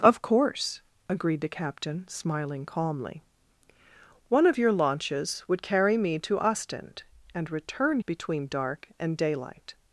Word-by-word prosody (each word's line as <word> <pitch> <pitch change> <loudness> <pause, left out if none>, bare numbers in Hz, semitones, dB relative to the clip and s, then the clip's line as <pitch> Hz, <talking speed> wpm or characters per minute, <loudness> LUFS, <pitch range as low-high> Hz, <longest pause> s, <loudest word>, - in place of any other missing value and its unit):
"Of 230 +2 +9
course," 240 +5 +2 0.3
agreed 170 -4 0
the 155 -1 -4
captain, 160 +2 -5
smiling 150 -6 -4
calmly. 160 -2 -4 1.1
"One 280 +8 +7
of 335 - +5
your 235 -1 +5
launches 145 -4 0
would 185 0 +1
carry 200 +3 +4
me 175 -8 +1
to 200 +4 0
Ostend 215 0 -2 0.3
and 165 -2 -4
return 260 - 0
between 165 -3 -4
dark 135 +1 -4
and 165 -1 -3
daylight." 150 -5 -3
165 Hz, 135 wpm, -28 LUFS, 150-205 Hz, 1.1 s, Of